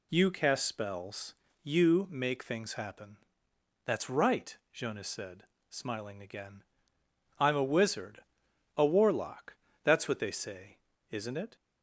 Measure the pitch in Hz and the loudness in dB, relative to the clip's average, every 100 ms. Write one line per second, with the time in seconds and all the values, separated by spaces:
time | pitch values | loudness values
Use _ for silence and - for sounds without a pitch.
0 | _ 160 190 185 147 135 - - 104 90 | _ 4 4 4 2 2 -2 -4 -6 -6
1 | 92 - - _ _ _ 147 156 170 170 | -10 -12 -14 _ _ _ -2 2 4 4
2 | 190 143 127 127 - 113 110 - 107 - | 0 -4 -4 -4 -6 -8 -8 -8 -8 -10
3 | 104 104 _ _ _ _ _ _ - 110 | -20 -20 _ _ _ _ _ _ -4 -4
4 | - 131 220 - - - _ - 120 104 | -2 0 2 0 -6 -20 _ -10 -8 -8
5 | 95 - 95 92 _ _ _ - 127 110 | -10 -8 -10 -14 _ _ _ -10 -8 -8
6 | 104 101 101 104 98 101 _ _ _ _ | -8 -16 -12 -12 -12 -16 _ _ _ _
7 | _ _ _ _ 143 147 135 160 202 - | _ _ _ _ 2 4 2 4 4 0
8 | 95 107 _ _ _ _ _ - 147 185 | -10 -18 _ _ _ _ _ 2 4 6
9 | 214 139 80 - - - _ _ - 160 | 6 4 -4 -10 -18 -20 _ _ 4 4
10 | - 135 107 - 113 95 98 _ _ _ | 2 -2 -4 -6 -10 -12 -18 _ _ _
11 | _ 107 110 139 226 - _ _ | _ -8 -6 -8 -10 -14 _ _